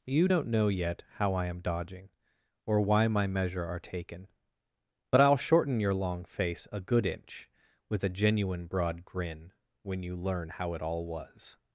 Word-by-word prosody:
You 150 +7 +4
don't 180 -9 +3
know 110 -2 +3
yet 85 -3 -2
how 100 -2 +1
I 90 -1 -1
am 90 0 -6
dodging, 90 +2 -5 0.6
or 105 -1 +3
why 105 +2 +5
my 105 -2 +2
measure 95 -2 -2
are 85 +1 -5
taken; 90 +1 -10 0.8
but 130 - +8
I'll 140 0 +8
shorten 140 -4 +3
your 100 -1 +2
long 90 -2 -3
face 85 -1 -4
a 105 - -5
good 115 +1 +2
inch - - -8 0.4
with 105 -3 -2
a 100 - +2
genuine 95 -2 +1
broad 85 -1 -2
grin 85 -1 -7 0.3
when 95 -1 -5
you 90 0 -6
learn 90 -2 -4
how 90 0 -5
it 80 - -7
all 85 +1 -3
was. 80 -2 -10
95 Hz, 180 wpm, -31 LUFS, 85-105 Hz, 0.8 s, but